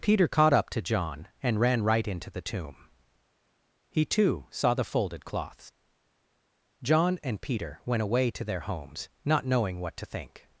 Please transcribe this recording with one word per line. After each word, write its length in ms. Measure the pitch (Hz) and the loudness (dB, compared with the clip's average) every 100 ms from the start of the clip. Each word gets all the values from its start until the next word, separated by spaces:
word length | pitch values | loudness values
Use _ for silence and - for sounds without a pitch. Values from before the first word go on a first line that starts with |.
Peter 260 | - 208 175 | 2 4 4
caught 260 | - 156 | 4 6
up 160 | 127 - | 6 2
to 100 | 120 | -4
John, 460 | 92 107 80 71 78 _ | 0 0 0 -6 -12 _
and 160 | 127 107 | 0 2
ran 240 | 123 123 | 2 2
right 240 | 104 113 110 | 2 2 0
into 220 | 90 - | -4 -6
the 120 | 90 | -8
tomb. 340 | - 98 76 69 - _ _ _ _ _ _ _ _ _ _ | -6 -6 -6 -12 -20 _ _ _ _ _ _ _ _ _ _
He 120 | - | -2
too 420 | 151 - 196 82 67 | 0 4 4 2 -6
saw 240 | - 131 | 0 0
the 100 | 123 | 2
folded 420 | 120 127 95 82 | 0 0 -2 -6
cloths. 460 | - 98 73 - - _ _ _ _ _ _ _ _ _ _ _ | -6 -6 -6 -12 -20 _ _ _ _ _ _ _ _ _ _ _
John 380 | 117 156 180 180 | 0 2 2 -2
and 160 | 135 104 | -4 -6
Peter 400 | - 117 78 73 | -4 -4 -6 -8
went 160 | - 117 | -4 -2
away 300 | 104 120 127 | 0 0 0
to 120 | - | -2
their 180 | 104 90 | -4 -4
homes, 480 | 82 85 69 73 - _ | -4 -6 -6 -12 -14 _
not 220 | 143 156 | -2 0
knowing 340 | 127 127 101 90 | 2 0 0 -2
what 160 | 87 - | -6 -8
to 80 | |
think. 420 | - 92 71 - _ _ | -10 -10 -12 -18 _ _